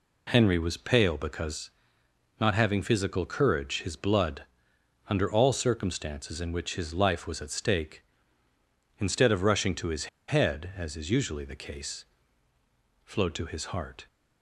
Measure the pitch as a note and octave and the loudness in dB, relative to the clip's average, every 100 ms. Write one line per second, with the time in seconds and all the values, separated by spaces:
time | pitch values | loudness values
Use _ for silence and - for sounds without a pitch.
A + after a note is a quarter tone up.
0 | _ _ - A#2+ G#2+ F2 E2+ - - B2 | _ _ 2 6 6 4 0 -4 2 4
1 | F#2+ D2+ D2+ - D#2+ D2 - _ _ _ | 4 0 -6 -6 -6 -8 -12 _ _ _
2 | _ _ _ _ A2 G2+ A2 G2+ E2+ A2 | _ _ _ _ 2 4 2 2 2 2
3 | F#2 F#2+ E2 - C#3 D#2 C#2 - F2+ E2 | 2 -2 -4 2 2 2 -2 -8 -8 -4
4 | G2 G#2 E2 D2 - _ _ _ _ _ | 0 2 2 -4 -18 _ _ _ _ _
5 | - G2+ G2 G#2+ C3+ A#2 B2+ A2+ G2 - | -2 0 2 4 4 4 0 0 -4 -6
6 | D#2 D2 - D#2+ E2+ E2+ - - D#2+ E2 | -8 -10 -10 -8 -4 -4 -4 -6 -6 2
7 | G2 E2+ - D#2 E2 - - F2+ D2+ - | 2 2 -6 -10 -8 -4 0 0 -2 -12
8 | _ _ _ _ _ _ _ _ _ _ | _ _ _ _ _ _ _ _ _ _
9 | G2 - B2+ G2 G2+ G2+ G2+ E2+ E2+ D#2+ | -4 4 4 6 4 2 0 -2 -4 -4
10 | - _ - D3 G2 D2 F2+ F#2+ D#2+ D#2+ | -8 _ -2 2 2 -2 -10 -10 -8 -8
11 | D#2 B2+ B2 D2+ C#2 C2 - C#2+ - - | -2 -2 -2 -8 -10 -12 -12 -12 -12 -12
12 | - _ _ _ _ _ _ _ _ _ | -16 _ _ _ _ _ _ _ _ _
13 | _ - F2+ - D#2+ D#2+ - F#2+ C#2 - | _ 0 0 -2 -10 -10 -8 -8 -8 -14
14 | - _ _ _ | -20 _ _ _